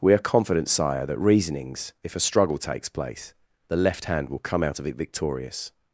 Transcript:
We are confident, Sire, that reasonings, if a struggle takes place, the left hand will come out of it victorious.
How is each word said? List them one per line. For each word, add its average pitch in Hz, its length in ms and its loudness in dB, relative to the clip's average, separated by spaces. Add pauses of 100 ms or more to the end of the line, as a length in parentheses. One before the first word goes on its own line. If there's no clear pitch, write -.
We 95 120 8
are 104 140 -2
confident, 92 380 2
Sire, 69 380 0
that 69 140 -6
reasonings, 80 720 2 (100)
if - 120 -10
a 76 40 -4
struggle 85 380 2
takes 65 300 -6
place, - 460 -10 (340)
the 85 80 -2
left 90 300 0
hand 76 240 -2
will 67 80 -8
come 87 260 0
out 73 160 -2
of 69 60 -8
it 69 100 -6
victorious. 65 760 -6 (220)